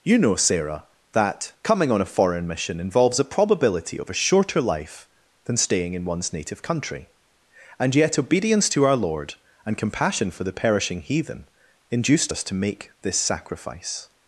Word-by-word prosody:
You 235 - +5
know, 220 - +4
Sarah, - - +1 0.3
that - - 0
coming 175 - +3
on 105 -3 +3
a - - 0
foreign 85 -2 0
mission 85 0 -5
involves 125 +8 +3
a 140 - +3
probability 205 +8 +1
of - - -9
a - - -7
shorter 190 -2 +3
life, 75 - -4 0.4
than 120 - -3
staying 90 -5 +2
in 90 -1 -6
one's 85 0 -4
native 75 -3 -9
country. - - -6 0.7
And 130 +2 +1
yet 155 +1 +4
obedience 200 - +3
to 140 - +3
our 135 0 +6
Lord, 80 - -4 0.3
and 110 0 -4
compassion 110 - -1
for 80 - -8
the 95 0 -5
perishing 100 -4 0
heathen, 150 +3 -4 0.4
induced 130 +7 +3
us - - -3
to 95 - -6
make 100 +1 -4
this - - -1
sacrifice. - - -4
120 Hz, 170 wpm, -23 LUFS, -, 0.7 s, our